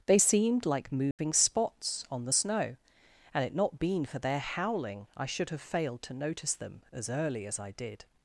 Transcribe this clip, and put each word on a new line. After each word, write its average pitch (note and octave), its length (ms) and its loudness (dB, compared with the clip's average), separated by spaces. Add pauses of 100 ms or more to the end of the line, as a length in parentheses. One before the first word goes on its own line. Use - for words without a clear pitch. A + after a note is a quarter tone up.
They G3+ 140 8
seemed A3+ 500 6
like C#3 260 0
moving C#3+ 400 0
spots - 760 0
on B2 140 -6
the B2+ 80 0
snow, D3 460 0 (580)
and C#3+ 100 2
it B2 120 -2
not F#3 240 2
been E3+ 260 2
for C3 140 -8
their C3+ 200 0
howling C#3 680 -4 (100)
I C3 80 -4
should E3+ 240 -4
have D#3 120 -6
failed D3 420 -2
to - 100 -10
notice D3 400 -4
them G2+ 280 -8 (120)
as A2+ 160 -6
early C3 360 -2
as G2+ 140 -6
I G2+ 120 -8
did. A2 340 -10 (180)